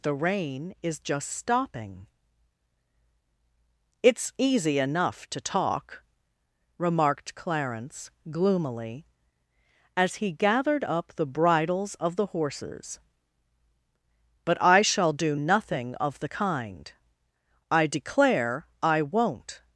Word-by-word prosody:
the 150 - -1
rain 170 0 -3
is 165 -3 -4
just 145 -3 -4
stopping." 115 - -3 2.0
"It's 245 -2 +4
easy 235 - +2
enough 150 +6 -1
to - - -6
talk," - - -3 0.7
remarked 160 -4 0
Clarence, 140 -6 -6 0.2
gloomily, 155 - -2 0.9
as 185 -1 +2
he 210 -3 -3
gathered 260 - +2
up 165 +2 -3
the 160 - -1
bridles 170 +7 +1
of 170 +2 -3
the 210 +1 0
horses; 160 - -7 1.5
"but 170 +1 +1
I 185 +3 +9
shall 175 -7 +3
do 150 0 -1
nothing 150 - 0
of 145 -3 -3
the 150 - -6
kind. 135 - -5 0.8
I 160 0 +5
declare 155 - +1 0.2
I 155 -1 +3
won't!" 165 - -2
160 Hz, 105 wpm, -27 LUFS, 145-190 Hz, 2.0 s, I